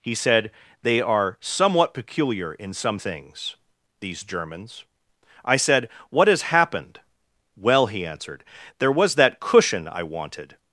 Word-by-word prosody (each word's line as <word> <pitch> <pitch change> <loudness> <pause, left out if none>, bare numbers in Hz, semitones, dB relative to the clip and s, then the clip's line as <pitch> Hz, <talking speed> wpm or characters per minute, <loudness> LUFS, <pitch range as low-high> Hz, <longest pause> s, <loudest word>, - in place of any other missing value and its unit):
He 115 0 -6
said: 110 0 +2 0.3
"They 120 0 +2
are 100 -5 0
somewhat 180 -3 +2
peculiar 125 - -5
in 100 -2 -13
some 105 +2 -3
things, 100 - -9 0.4
these 95 -1 -10
Germans." 85 +4 -11 0.6
I - - +3
said: - - +3 0.2
"What 205 - +4
has 195 -6 +4
happened?" 170 0 0 0.6
"Well," 125 +5 +4
he 100 -5 -7
answered, 80 -2 -13 0.3
"there 135 +1 +2
was 200 +4 +2
that - - +4
cushion 155 - +3
I 85 -1 -7
wanted." 80 +1 -12
110 Hz, 140 wpm, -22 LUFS, 95-140 Hz, 0.6 s, What